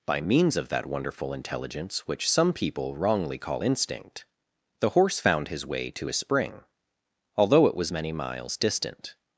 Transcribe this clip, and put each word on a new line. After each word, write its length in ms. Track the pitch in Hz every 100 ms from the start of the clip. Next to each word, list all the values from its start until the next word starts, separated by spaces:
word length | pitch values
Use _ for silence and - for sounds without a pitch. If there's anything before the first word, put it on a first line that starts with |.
By 140 | - 73
means 380 | 82 135 175 87
of 120 | 64
that 160 | 65
wonderful 480 | 65 69 67 - 67
intelligence 720 | 67 - 64 64 147 185 - -
which 220 | 151 -
some 240 | - 175
people 420 | 170 80 - 67
wrongly 420 | 71 98 107 80 67
call 260 | - 65
instinct, 640 | 113 131 - 110 - - - _ _ _ _ _
the 100 | 110
horse 280 | 180 190 -
found 300 | 98 80 76
his 180 | 76 69
way 240 | 67 64
to 180 | - -
a 40 |
spring, 520 | - - 139 - - _ _ _ _ _ _ _ -
although 300 | 101 147 131
it 80 |
was 180 | - 82
many 220 | 82 80
miles 440 | 80 65 62 62 -
distant. 580 | 107 - 65 - - - _